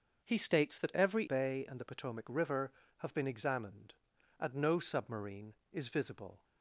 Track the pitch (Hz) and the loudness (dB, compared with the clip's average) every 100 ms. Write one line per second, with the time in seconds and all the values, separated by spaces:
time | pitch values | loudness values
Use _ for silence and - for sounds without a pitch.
0 | _ _ - 226 - 160 147 - 156 - | _ _ -2 -2 6 6 6 0 -2 4
1 | 196 220 214 131 135 135 131 127 120 127 | 4 4 2 2 2 0 -4 -8 -8 -6
2 | 131 113 - 131 165 135 135 - _ _ | -6 -6 -4 0 2 0 -2 -8 _ _
3 | 147 160 135 113 147 131 104 104 107 - | -4 0 -2 0 0 0 -4 -12 -20 -20
4 | _ _ _ _ 147 131 147 170 - 139 | _ _ _ _ -4 2 2 2 2 -2
5 | 113 110 101 98 107 - _ 180 123 156 | -2 -6 -6 -8 -14 -16 _ -8 -2 -2
6 | 131 104 95 95 _ _ | -2 -6 -12 -14 _ _